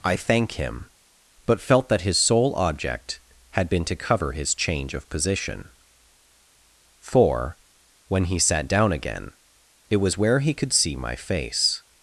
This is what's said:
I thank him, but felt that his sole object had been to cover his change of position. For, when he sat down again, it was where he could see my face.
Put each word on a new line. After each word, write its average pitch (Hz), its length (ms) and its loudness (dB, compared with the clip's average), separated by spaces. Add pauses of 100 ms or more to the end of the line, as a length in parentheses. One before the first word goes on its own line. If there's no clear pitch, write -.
I 92 120 2
thank 117 380 0
him, 60 360 -6 (560)
but 117 160 2
felt 131 280 2
that 101 120 2
his 92 160 0
sole 120 380 2
object 76 640 -4 (320)
had 90 180 0
been 87 160 0
to 90 100 -4
cover 82 360 -2
his 71 240 -2
change 69 380 -4
of - 160 -10
position. 95 600 -4 (1300)
For, 73 580 2 (500)
when 95 180 2
he 87 140 -2
sat 76 280 2
down 101 240 4
again, 58 400 -6 (580)
it 107 80 2
was 95 200 2
where 110 220 4
he 143 140 0
could 135 200 -2
see 78 220 0
my 60 200 -6
face. - 680 -2 (200)